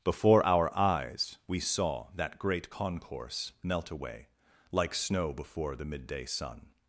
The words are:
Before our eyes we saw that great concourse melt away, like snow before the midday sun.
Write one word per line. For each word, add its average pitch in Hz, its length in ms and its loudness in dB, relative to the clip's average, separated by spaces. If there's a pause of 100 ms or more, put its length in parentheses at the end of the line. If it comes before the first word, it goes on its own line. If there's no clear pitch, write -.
Before 107 420 8
our 87 320 4
eyes 85 720 0
we 92 100 0
saw 80 560 -2
that 85 240 -6
great 90 320 -2
concourse 82 840 -8 (100)
melt 90 280 -2
away, 64 360 -10 (460)
like 90 200 0
snow 90 380 -2
before 73 460 -8
the 73 80 -8
midday 69 400 -8
sun. 60 420 -10 (220)